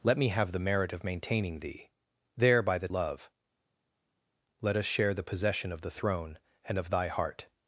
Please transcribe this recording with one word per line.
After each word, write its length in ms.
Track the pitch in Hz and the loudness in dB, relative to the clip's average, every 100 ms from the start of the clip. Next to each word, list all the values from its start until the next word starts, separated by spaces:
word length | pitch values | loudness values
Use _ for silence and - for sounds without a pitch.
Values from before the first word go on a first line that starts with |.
Let 140 | 110 135 | 4 4
me 120 | 131 | 2
have 220 | 98 98 | 2 0
the 80 | 90 | 0
merit 340 | 92 98 92 | 0 2 0
of 100 | 90 | -4
maintaining 560 | 92 90 - 113 95 80 | -4 -6 -2 0 0 -4
thee 300 | 76 - - _ _ _ _ | -8 -10 -20 _ _ _ _
there 280 | - 123 123 | 2 4 6
by 160 | 101 90 | 4 0
the 80 | 90 | -2
love; 420 | 92 80 69 - _ _ _ _ _ _ _ _ _ _ _ _ _ | -2 -2 -6 -14 _ _ _ _ _ _ _ _ _ _ _ _ _
let 140 | 104 104 | 0 2
us 100 | 101 | 0
share 300 | - 104 95 | 2 2 0
the 80 | |
possession 480 | - 92 104 98 95 | -4 0 0 0 -6
of 100 | 82 | -6
the 80 | 95 | -8
throne 480 | - 107 90 80 78 _ _ - | -4 -2 -2 -6 -14 _ _ -4
and 100 | 95 | -4
of 140 | 87 | 0
thy 180 | 92 90 | -2 0
heart. 380 | - 80 - - _ | -2 -4 -6 -18 _